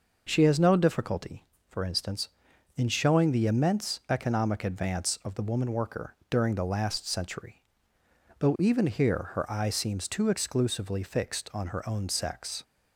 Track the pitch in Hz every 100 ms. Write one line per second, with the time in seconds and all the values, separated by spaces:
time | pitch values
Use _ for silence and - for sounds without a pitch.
0 | _ _ - - 151 147 175 190 165 -
1 | - 92 - 95 _ _ _ - 92 -
2 | - 101 - _ _ _ _ - 120 -
3 | 147 160 165 123 110 113 156 208 - -
4 | - 131 127 113 110 104 101 92 95 92
5 | - - 104 98 107 120 123 113 110 -
6 | - _ _ 123 117 98 92 101 107 -
7 | - - 87 - - - _ _ _ _
8 | _ _ _ - 143 - 196 240 170 104
9 | 131 90 - - - 107 107 - 110 101
10 | - - 214 196 - 127 123 - 98 98
11 | 95 120 101 - - 107 90 92 - 107
12 | 95 - - - - - - _ _